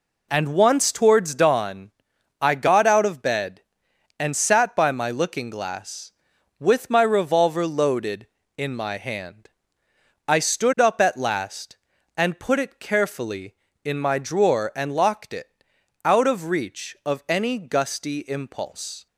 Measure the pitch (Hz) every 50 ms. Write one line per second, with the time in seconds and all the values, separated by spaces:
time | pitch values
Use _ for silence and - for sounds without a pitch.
0 | _ _ _ _ _ _ 143 147 156 143 147 170 214 233 269 277 - - - -
1 | 226 220 220 220 185 156 139 127 165 156 139 120 107 98 98 95 95 104 _ _
2 | _ _ _ _ _ _ _ _ 139 143 147 139 123 165 180 202 220 220 208 214
3 | 208 208 175 131 - 131 117 107 101 92 92 _ _ _ _ _ _ _ _ _
4 | _ _ _ _ 147 151 143 - - - 214 226 247 - _ - 160 147 135 123
5 | 120 120 120 127 170 175 - 139 123 117 107 104 98 92 92 95 101 - - -
6 | - - _ _ _ _ _ _ _ _ _ _ 139 175 240 254 - _ 240 233
7 | 226 220 214 202 180 143 160 170 170 170 156 170 170 165 151 143 147 143 131 120
8 | 110 107 101 101 113 _ _ _ _ _ _ - 139 139 131 117 110 104 101 98
9 | - 135 110 101 92 87 - 107 107 _ _ _ _ _ _ _ _ _ _ _
10 | _ _ _ _ _ - 151 160 156 - - - 220 247 262 - 240 226 214 -
11 | 196 180 - 127 127 117 104 98 95 98 - - - _ - _ _ _ _ _
12 | _ _ _ - 170 180 170 _ - - 262 277 269 254 _ _ - - 214 208
13 | 202 196 - - 123 110 104 98 95 98 _ _ _ _ _ _ _ 147 143 143
14 | 143 139 135 139 135 120 151 196 208 185 135 110 107 107 _ 139 139 143 139 156
15 | 175 214 208 _ - _ 113 90 - _ _ _ _ _ _ _ _ _ _ _
16 | - 156 185 226 254 269 254 196 160 160 180 165 120 90 _ - - - - _
17 | _ 147 143 139 _ - 165 190 220 240 254 226 175 127 - 139 139 - - -
18 | - 151 143 147 - - 139 139 139 - - - 95 - _ - - - - -
19 | _ _ _